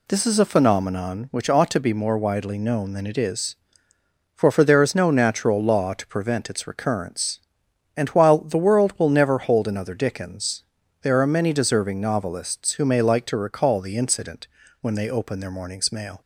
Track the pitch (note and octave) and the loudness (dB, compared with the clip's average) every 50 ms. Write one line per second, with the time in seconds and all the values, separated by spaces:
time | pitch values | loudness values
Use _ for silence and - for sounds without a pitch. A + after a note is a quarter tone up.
0 | _ - G3 G3+ - A#3 G#3+ G#3+ G3+ - - E3 C3+ A#2 G2+ F#2+ F#2+ F#2+ F#2 F#2 | _ -2 -2 -2 0 0 2 2 2 4 4 4 6 6 4 4 0 -2 -4 -6
1 | F2+ F#2 F#2 G2+ A#2+ C3+ - A#2+ - - C#3 C#3+ E3 - - - C3 B2 G#2 G#2+ | -6 -6 -8 -8 -10 -8 -8 -6 -2 2 2 2 2 2 0 -2 -2 0 -2 0
2 | G#2 A2 A2 G#2+ G#2+ G#2 G2+ G#2 G2 G2+ G2+ G#2 G#2 A#2 A#2+ A2 G2 G2 G2 G2 | -2 -2 -2 0 0 -2 -2 -2 -4 -6 -6 -4 -4 -2 -2 -4 -4 -6 -8 -8
3 | G2 G#2 A2 C#3 A#2 F#2+ G#2+ - - - - _ _ _ _ _ _ _ _ _ | -8 -4 -2 -2 -2 -2 -4 -6 -8 -8 -10 _ _ _ _ _ _ _ _ _
4 | _ _ _ _ _ _ _ - - D3 - - D3+ C#3+ D3 C#3+ C#3+ C#3+ - F#3 | _ _ _ _ _ _ _ 2 2 4 6 6 6 6 6 6 4 2 2 0
5 | F#3 E3+ D3 B2+ A#2+ A2+ A2 - - A#2+ G#2 G#2 G#2+ A2 A2 G2+ F#2 F#2+ G2 - | 2 2 4 4 2 2 0 0 -2 0 0 2 2 2 2 0 0 -2 -6 -10
6 | - _ - G#2+ G2 A#2 A#2+ G#2+ - - G2+ - - - - - - C#3+ A#2+ G2 | -12 _ -8 -6 -4 -2 -4 -4 -6 -8 -10 -10 -10 -10 -14 -6 -4 -4 -4 -4
7 | F2 F#2 - - - - - _ _ _ _ _ _ _ _ _ _ _ _ D#3 | -6 -10 -8 -8 -6 -6 -8 _ _ _ _ _ _ _ _ _ _ _ _ -6
8 | C#3+ C3+ - F3+ D#3+ D#3 D3+ D#3 D#3 D#3 - E3 F3 G3 G#3+ G#3 G3+ G3 - - | -6 0 4 6 8 8 6 4 2 -2 -2 0 2 4 4 4 4 2 2 0
9 | E3+ D3+ C#3+ D3 C#3+ C#3 C3+ B2 - - A#2+ A2 G#2 G#2+ G2 G2+ F#2 F#2 F#2 G2 | 0 2 4 4 4 4 2 -2 2 2 2 2 2 0 -4 -6 -6 -8 -6 -4
10 | C#3 B2 - - F2+ F2 F2+ G#2+ - - - - _ _ _ _ _ _ _ _ | -4 -4 -4 -6 -12 -12 -10 -10 -8 -8 -8 -10 _ _ _ _ _ _ _ _
11 | _ C#3 B2+ C3 C3+ C#3+ D3+ E3 E3+ E3 D3+ C#3+ B2 - B2+ G#2+ G2 G2 F#2+ G2 | _ 0 2 2 2 2 0 0 0 0 0 0 0 2 2 0 0 0 -4 -4
12 | G2+ A2 G#2+ G#2 G2 F2+ E2+ F2+ E2+ - - _ - - - - D3+ C3+ B2+ B2 | -2 -2 -2 -2 -2 -4 -8 -8 -8 -10 -10 _ -6 -8 -4 -2 0 2 2 2
13 | A2+ A2+ A2+ A#2+ A#2+ - - A2+ G2+ G#2 - - D3+ C#3 A2+ G2 F#2 G2 G2 A#2 | 4 4 2 2 0 -4 -4 -4 -4 -6 -4 0 0 0 0 0 -4 -6 -4 -4
14 | B2+ B2 - - F2 E2+ E2 - - _ _ _ _ - _ _ - A#2+ G#2+ G#2 | -2 -2 -2 -4 -6 -12 -14 -16 -20 _ _ _ _ -20 _ _ -6 -4 -2 -2
15 | G#2 A2+ B2+ A#2 G#2 - G#2+ F#2+ F#2+ F#2+ F#2 F#2 F2+ F2+ F#2 G2+ - - A2+ A2 | -4 -2 -4 -4 -4 -4 -8 -8 -8 -8 -8 -10 -10 -10 -8 -6 -6 -6 -6 -8
16 | G#2 G2 F#2 F#2+ _ | -10 -12 -14 -16 _